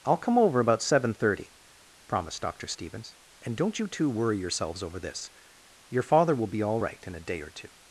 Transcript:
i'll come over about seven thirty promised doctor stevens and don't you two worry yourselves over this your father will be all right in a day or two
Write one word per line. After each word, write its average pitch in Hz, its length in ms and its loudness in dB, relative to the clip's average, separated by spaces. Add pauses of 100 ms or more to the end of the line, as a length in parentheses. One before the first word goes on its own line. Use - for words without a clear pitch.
i'll 151 120 4
come 240 200 2
over 185 220 6
about 113 220 4
seven 123 320 2
thirty 104 380 0 (560)
promised 87 340 -4
doctor - 260 -6
stevens - 480 -12 (280)
and 117 120 -6
don't 185 240 -2
you 220 100 -4
two 156 220 -2
worry 113 280 0
yourselves 87 440 -4
over 90 180 -8
this - 300 -10 (600)
your 123 120 0
father 160 320 4
will 113 140 0
be 104 140 -2
all 107 180 0
right - 300 -4
in 92 80 -10
a 82 60 -12
day 82 200 -6
or 76 80 -12
two - 200 -18 (220)